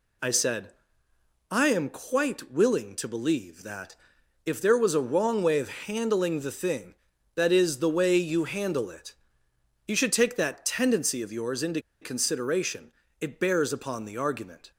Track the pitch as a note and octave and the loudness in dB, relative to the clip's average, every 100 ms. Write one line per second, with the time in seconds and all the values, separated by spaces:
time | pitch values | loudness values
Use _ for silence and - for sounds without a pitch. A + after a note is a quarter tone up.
0 | _ _ B2+ A#2+ C3 A2 G2 _ _ _ | _ _ -2 0 0 -2 -8 _ _ _
1 | _ _ _ _ _ G#3 D4 G3 C#3 - | _ _ _ _ _ 0 2 2 0 -8
2 | - B3+ C#4+ - - C3 A#3 F#3 G#2 F#2 | -2 0 0 -4 -6 2 4 4 -2 -10
3 | A2+ A2+ C3 D3+ F2+ E2 G#2+ G2+ F#2+ - | -6 -4 -2 -2 -4 -16 -12 -10 -12 -18
4 | _ _ _ _ - C3 F#3 A#3+ A3 D3+ | _ _ _ _ -8 0 4 4 4 2
5 | A#2+ D#3+ A3+ A3+ E3+ D3+ A#2+ - - G#3+ | 2 2 2 2 2 2 -2 -8 -8 -4
6 | A3+ G3+ F3+ D#3 C#3 - F#3 C3+ F#2 - | 0 2 2 -2 -4 -4 -4 -4 -8 -20
7 | _ _ _ - E3+ F3+ F3 C3 D#3+ D#3+ | _ _ _ 0 4 6 4 2 0 2
8 | F#3 F3+ E3+ E3 D3 G3 G3 D3 G2+ E2 | 4 4 4 0 0 -2 -2 -2 -4 -8
9 | - - _ _ _ _ _ _ - G#3 | -18 -20 _ _ _ _ _ _ -4 0
10 | B3 A3+ A#3 - D3+ - - - B3+ A3 | 2 4 2 2 -2 -2 -6 0 2 2
11 | C3+ B2+ G#2+ A2+ A#2 C3 D#3+ D#3 - _ | 0 -2 -4 -4 -4 -2 -2 -4 -8 _
12 | - B2+ - C#3+ B2 F3 - - - _ | -10 -4 -2 -2 0 0 -2 -8 -16 _
13 | _ _ D#3 - F3+ F3 C#3 C3 C3+ A#2+ | _ _ -10 -2 0 2 0 -2 -6 -8
14 | G#2 G#2+ C#3+ B2+ F#2+ E2 - | -8 -4 -4 -4 -10 -14 -20